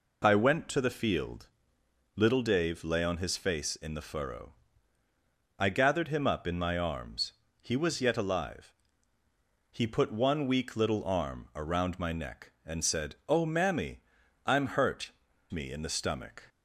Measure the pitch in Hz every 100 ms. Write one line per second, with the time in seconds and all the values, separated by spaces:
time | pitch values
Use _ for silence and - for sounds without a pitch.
0 | _ _ 110 104 123 160 - 143 123 -
1 | 113 85 58 60 - _ _ _ _ _
2 | _ - 110 131 113 92 82 82 80 82
3 | 85 85 90 - 95 80 69 - 78 78
4 | - 78 67 60 60 - _ _ _ _
5 | _ _ _ _ _ _ 98 95 135 151
6 | 156 151 135 78 87 87 87 87 85 67
7 | 58 55 - _ _ _ - 123 170 143
8 | 123 117 98 90 65 - - _ _ _
9 | _ _ _ _ _ _ _ - 113 -
10 | 127 104 131 151 131 131 127 110 110 107
11 | 87 92 71 62 57 76 78 87 90 85
12 | 85 82 69 - - _ - 82 - 82
13 | 73 - - 160 160 165 190 151 73 -
14 | _ _ _ _ - 139 135 - 120 -
15 | - _ _ _ _ 85 67 73 78 -
16 | 90 71 57 - - _